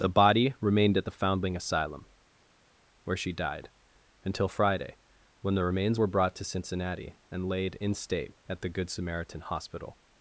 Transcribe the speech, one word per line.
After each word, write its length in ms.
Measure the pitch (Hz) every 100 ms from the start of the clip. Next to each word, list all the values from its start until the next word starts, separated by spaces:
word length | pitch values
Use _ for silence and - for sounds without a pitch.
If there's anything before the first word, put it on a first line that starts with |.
The 80 | 95
body 460 | 95 101 107 127 131
remained 360 | 107 104 104 95
at 80 |
the 80 | 98
Foundling 460 | - 95 95 92 87
Asylum, 480 | - 82 78 71 - _ _ _ _ _ _ _ _ _
where 100 | -
she 160 | 92 92
died, 380 | 82 80 76 - _ _ _ _ _
until 240 | 98 - 98
Friday, 480 | - 101 95 - - _ _ _ _
when 100 | 98
the 100 | 98
remains 360 | 90 92 101 117
were 100 | 104
brought 300 | 98 92 -
to 80 |
Cincinnati 720 | 101 92 - 90 90 90 - - _
and 160 | 92 92
laid 320 | 92 95 -
in 140 | 104
state 400 | 101 - 87 - - -
at 100 | 92
the 80 | 92
Good 220 | 87 87
Samaritan 500 | - 87 85 85 80
Hospital. 580 | - 82 - - - - _ _